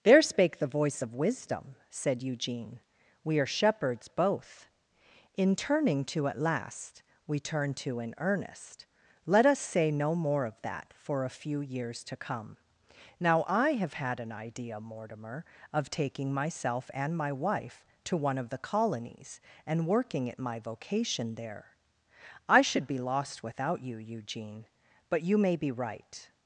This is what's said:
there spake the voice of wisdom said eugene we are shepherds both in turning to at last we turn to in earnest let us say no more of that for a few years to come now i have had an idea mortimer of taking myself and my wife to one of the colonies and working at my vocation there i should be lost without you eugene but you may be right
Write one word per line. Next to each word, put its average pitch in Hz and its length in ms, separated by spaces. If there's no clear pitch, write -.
there 269 180
spake 190 360
the 151 100
voice 147 360
of 113 120
wisdom 135 600
said 127 320
eugene 120 580
we 156 140
are 135 80
shepherds 151 640
both - 580
in 190 180
turning 226 500
to 147 220
at 117 120
last - 640
we 147 120
turn 143 360
to 123 240
in 117 200
earnest - 680
let 214 220
us 277 120
say 160 320
no 147 240
more 147 300
of 110 160
that - 340
for 135 300
a 127 60
few 147 300
years 127 440
to - 120
come 107 420
now 165 280
i 247 260
have 190 220
had 127 240
an 117 120
idea 113 480
mortimer 110 680
of 147 160
taking 139 420
myself 135 600
and 143 240
my 143 160
wife 135 500
to 185 120
one 139 200
of 123 140
the 131 80
colonies 180 840
and 160 220
working 165 420
at - 100
my 120 200
vocation 117 800
there 107 380
i 233 120
should 170 260
be 135 120
lost 131 440
without 135 380
you 127 160
eugene 110 680
but 160 140
you 196 160
may 185 180
be 147 140
right 117 580